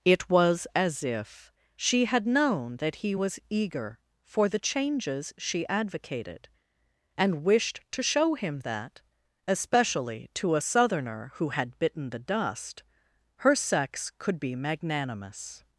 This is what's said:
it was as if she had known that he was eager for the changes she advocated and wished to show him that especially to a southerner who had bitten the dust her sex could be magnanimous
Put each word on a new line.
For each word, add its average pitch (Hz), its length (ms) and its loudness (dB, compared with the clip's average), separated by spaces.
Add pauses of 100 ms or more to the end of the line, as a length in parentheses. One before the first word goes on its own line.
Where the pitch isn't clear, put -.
it 180 260 6
was 175 440 6
as 170 300 0
if 113 480 -6 (240)
she 247 300 2
had 226 200 0
known 220 520 0
that 156 180 -2
he 202 200 -2
was 190 260 -2 (100)
eager 156 500 -4 (240)
for 214 240 2
the 202 120 0
changes 269 800 -2
she - 300 -4
advocated 160 800 -4 (720)
and 170 260 2
wished 208 380 2 (100)
to 262 120 -4
show 311 320 2
him 151 240 -4
that 117 420 -8 (460)
especially 135 880 0
to 165 200 2
a 151 60 2
southerner 139 760 0
who 156 140 0
had 123 300 -4
bitten 151 320 -2
the 127 80 -8
dust 147 640 -6 (540)
her 277 180 6
sex - 600 -2
could 180 220 -2
be 127 160 -4
magnanimous 135 1080 -4 (140)